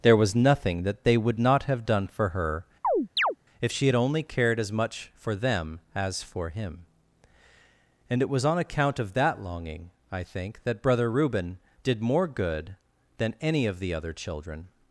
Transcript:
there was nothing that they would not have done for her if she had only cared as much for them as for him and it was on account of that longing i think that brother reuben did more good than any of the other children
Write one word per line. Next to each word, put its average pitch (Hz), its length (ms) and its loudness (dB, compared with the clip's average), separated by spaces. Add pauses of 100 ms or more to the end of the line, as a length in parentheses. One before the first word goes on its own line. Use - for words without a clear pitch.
there 117 140 10
was 107 200 4
nothing 120 480 4
that 101 200 -4
they 120 140 6
would 113 220 0
not 131 260 4
have 120 220 -4
done 101 220 2
for 101 220 -2
her 82 360 -2 (960)
if 120 120 -2
she 139 160 2
had 127 80 4
only 139 280 2
cared 117 360 0
as 104 140 -4
much - 440 -4
for 110 180 -4
them 92 460 -2 (140)
as 95 280 -4
for 85 260 -6
him 85 360 -10 (1300)
and 123 100 2
it 131 80 2
was 131 160 0
on 165 140 2
account 143 400 -2
of 101 160 -6
that 139 280 0
longing 85 480 -10 (200)
i 92 120 -6
think 95 420 -8
that 113 180 -4
brother 120 280 2
reuben 110 480 -2 (240)
did 113 200 -2
more 151 240 2
good 92 480 -4 (420)
than 110 240 -2
any 156 260 0
of 92 120 -4
the 90 160 -2
other 80 180 -6
children 80 560 -10 (220)